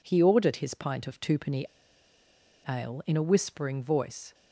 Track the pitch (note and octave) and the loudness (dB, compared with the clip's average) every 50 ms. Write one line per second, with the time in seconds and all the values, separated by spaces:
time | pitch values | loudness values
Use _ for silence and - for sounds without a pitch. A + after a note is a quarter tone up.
0 | _ - F3+ F3 E3+ F#3 G3+ A#3 G3+ D#3+ - - D3 C3 - _ - C#3+ C3+ B2+ | _ 2 4 6 6 8 6 6 4 2 0 0 -8 -8 -8 _ -6 -6 -6 -6
1 | A#2+ C3+ - _ - - D#3 C#3+ - C#3+ C#3 C3 D3+ - _ _ _ _ _ _ | -8 -10 -12 _ -2 0 0 0 0 -4 -4 -4 -6 -8 _ _ _ _ _ _
2 | _ _ _ _ _ _ _ _ _ _ _ _ _ - C3 B2 A#2+ A#2 A#2+ C3+ | _ _ _ _ _ _ _ _ _ _ _ _ _ -8 -6 -6 -6 -8 -10 -8
3 | - - D#3 D#3 D#3 D#3+ G3 G3 - - _ - D3 C3+ C3+ C3+ A#2+ C3+ D#3 C#3+ | -4 -2 0 0 2 4 2 2 2 -2 _ -8 -8 -6 -6 -6 -2 0 0 0
4 | - - - - - - _ _ _ _ | 0 -2 -10 -16 -18 -20 _ _ _ _